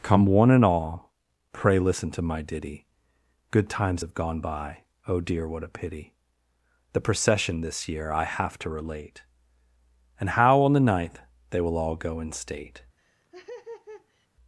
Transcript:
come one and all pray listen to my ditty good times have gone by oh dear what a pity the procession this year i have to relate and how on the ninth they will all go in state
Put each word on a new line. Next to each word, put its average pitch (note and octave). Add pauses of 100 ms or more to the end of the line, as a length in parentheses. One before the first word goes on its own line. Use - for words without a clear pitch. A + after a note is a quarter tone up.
come G#2
one G2+
and B2+
all E2+ (400)
pray G2
listen F2+
to -
my D#2+
ditty D2+ (640)
good G#2+
times F2+
have E2
gone E2
by D2+ (240)
oh F2+
dear E2+
what D#2+
a -
pity - (800)
the -
procession G2+
this -
year D#2
i D#2+
have -
to E2
relate D#2 (960)
and F#2
how B2+
on C#3
the C#3+
ninth F#2 (300)
they F2+
will E2+
all D#2+
go E2
in D#2
state - (1600)